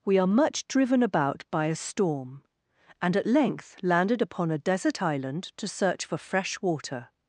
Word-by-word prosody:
We 195 Hz, -2 st, +4 dB
are 185 Hz, -, +4 dB
much 255 Hz, +12 st, +3 dB
driven 265 Hz, -2 st, +4 dB
about 170 Hz, -11 st, 0 dB
by 155 Hz, -3 st, 0 dB
a 160 Hz, -, -1 dB
storm, 140 Hz, -7 st, -3 dB, 0.6 s
and 180 Hz, +2 st, +2 dB
at 200 Hz, -, +1 dB
length 265 Hz, 0 st, +1 dB
landed 180 Hz, +7 st, +3 dB
upon 185 Hz, -7 st, -1 dB
a 160 Hz, -, 0 dB
desert 190 Hz, -, -1 dB
island 150 Hz, +1 st, -3 dB
to 210 Hz, -, -6 dB
search 185 Hz, -1 st, -1 dB
for 170 Hz, -, -5 dB
fresh 190 Hz, +6 st, -3 dB
water. 135 Hz, -, -4 dB
180 Hz, 175 wpm, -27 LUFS, 155-210 Hz, 0.6 s, We